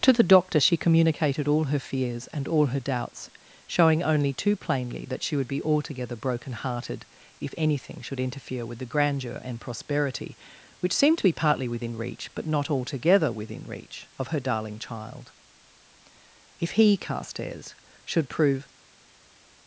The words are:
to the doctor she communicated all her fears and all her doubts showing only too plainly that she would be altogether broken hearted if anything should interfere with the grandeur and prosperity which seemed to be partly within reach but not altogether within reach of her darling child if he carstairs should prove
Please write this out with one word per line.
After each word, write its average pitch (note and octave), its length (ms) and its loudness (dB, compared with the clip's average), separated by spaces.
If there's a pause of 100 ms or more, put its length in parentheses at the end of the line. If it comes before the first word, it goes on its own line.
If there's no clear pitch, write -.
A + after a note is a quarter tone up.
to B3+ 120 6
the A#3 100 6
doctor F3 360 6
she - 180 2
communicated D#3+ 680 4
all D3+ 180 2
her C#3+ 120 0
fears B2 500 -2
and C#3 200 -6
all D3+ 200 4
her C3+ 120 -2
doubts B2 500 -4 (380)
showing D#3+ 340 4
only D3 320 2
too G#3 220 0
plainly B2 520 -2
that - 140 -4
she - 140 -4
would C3+ 120 0
be C#3 140 -2
altogether B2+ 540 -2
broken B2 380 -2
hearted A#2+ 520 -4 (340)
if C#3 160 -6
anything D#3 460 0
should A#2+ 180 -6
interfere B2+ 460 -4
with A#2 140 -8
the B2 80 -6
grandeur C#3 560 -2
and A#2+ 180 -8
prosperity - 760 -4 (420)
which F3+ 140 0
seemed D#4+ 260 4
to - 40 -2
be E3+ 100 4
partly D3 340 0
within A#2 280 -4
reach A2+ 380 -8
but D#3 140 -6
not D3+ 240 0
altogether C#3+ 600 2
within A2 300 -8
reach - 560 -14
of B2+ 120 -4
her D#3+ 100 0
darling A2 400 -2
child A2 520 -10 (1300)
if E3+ 120 -4
he G#3 260 4
carstairs - 800 -8 (280)
should D#3 240 -2
prove C#3 400 2 (1000)